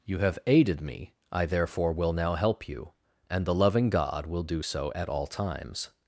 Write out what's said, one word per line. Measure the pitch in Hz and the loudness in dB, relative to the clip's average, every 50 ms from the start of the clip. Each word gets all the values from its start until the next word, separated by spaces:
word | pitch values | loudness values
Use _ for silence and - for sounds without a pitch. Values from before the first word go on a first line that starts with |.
| _ | _
You | - 95 | -4 0
have | 87 101 95 87 - _ | 2 2 2 2 0 _
aided | 123 135 160 151 101 82 73 | 4 6 6 6 4 0 -2
me, | 73 73 60 - - - _ _ _ _ | -4 -8 -8 -10 -12 -16 _ _ _ _
I | - 90 87 | -2 -2 0
therefore | 80 90 87 85 - - - 85 82 | 0 2 0 0 0 0 0 0 0
will | 80 82 85 82 82 | 0 0 0 0 0
now | 82 82 85 87 | 0 0 -2 0
help | 82 104 110 107 - - | 0 0 0 0 -2 -6
you; | - 65 58 - - _ _ _ _ _ _ _ _ | -12 -10 -10 -12 -14 _ _ _ _ _ _ _ _
and | 90 95 92 | -4 -2 0
the | 90 87 | 0 4
loving | 90 98 101 98 117 123 117 | 4 4 6 6 4 2 4
God | 98 87 73 69 73 73 73 | 2 2 2 0 -4 -6 -6
will | 78 85 85 85 | -4 -4 -4 -2
do | 76 85 80 | -2 -2 -4
so | 76 - - 73 71 73 - | -4 -4 -4 -4 -4 -4 -4
at | 85 - - | -6 -6 -4
all | 71 73 71 | -4 -4 -4
times." | - - - 101 92 80 - - 57 53 - - - _ _ _ | -4 -4 -4 -4 -4 -4 -6 -8 -10 -10 -10 -12 -12 _ _ _